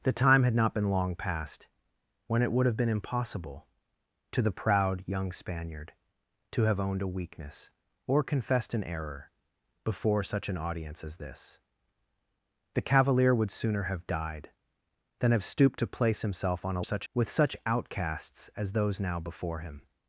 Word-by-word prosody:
The 130 - +3
time 135 +1 +7
had 125 -2 +3
not 115 -1 +3
been 105 -2 0
long 90 -2 0
past 80 -5 -5 0.6
when 115 +1 +1
it 120 - +2
would 125 +2 +3
have 120 -3 +2
been 120 -2 +2
impossible 105 - -3 0.6
to - - +1
the 110 -2 +2
proud 95 -1 +2
young 95 0 -3
Spaniard 85 -4 -7 0.6
to 115 - +1
have 110 -2 +3
owned 95 0 -1
a 100 - -1
weakness, 90 -5 -8 0.4
or 145 +3 +4
confessed 130 -4 0
an 110 -3 0
error, 80 -5 -7 0.5
before 105 0 +1
such 100 +1 -3
an 95 - -2
audience 80 -2 -6
as 80 +1 -9
this. 70 -6 -12 1.1
The - - +1
cavalier 130 -2 +5
would 110 -3 +1
sooner 105 -2 0
have 90 -1 -5
died 80 -3 -5 0.7
than 120 - +4
have 115 -4 +3
stooped 135 +4 +4
to 120 - +1
place 115 -3 +1
himself 95 -3 -1
on 95 -1 -2
a 90 - -2
such 100 +2 -3
with 120 -3 +1
such 150 -3 +3
outcasts 100 -9 -3
as 100 -2 -3
those 105 -2 0
now 90 -3 -2
before 85 0 -6
him. 75 -4 -12
100 Hz, 165 wpm, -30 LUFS, 85-115 Hz, 1.1 s, time